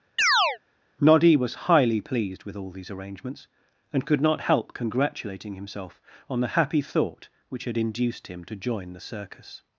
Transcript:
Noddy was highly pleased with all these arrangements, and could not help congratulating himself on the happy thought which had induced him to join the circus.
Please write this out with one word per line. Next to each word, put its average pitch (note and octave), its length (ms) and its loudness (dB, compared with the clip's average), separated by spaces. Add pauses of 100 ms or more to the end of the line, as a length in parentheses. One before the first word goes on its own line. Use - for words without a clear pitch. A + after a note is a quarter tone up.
(1000)
Noddy D#3+ 360 8
was - 280 -2
highly A#2+ 360 4
pleased G2+ 420 -4
with G2 140 -10
all F#2+ 140 -8
these F#2 180 -12
arrangements, G2+ 580 -10 (460)
and C3+ 120 0
could D3 140 2
not D3+ 220 2
help C#3 320 0
congratulating A2 800 -4
himself G2 460 -12 (280)
on B2 120 0
the B2 140 -2
happy D3+ 260 2
thought - 480 -2 (180)
which - 160 -8
had A#2 140 -2
induced A2+ 500 -2
him F2+ 160 -10
to G#2+ 120 -10
join G2 360 -4
the F2+ 80 -12
circus. - 600 -12 (160)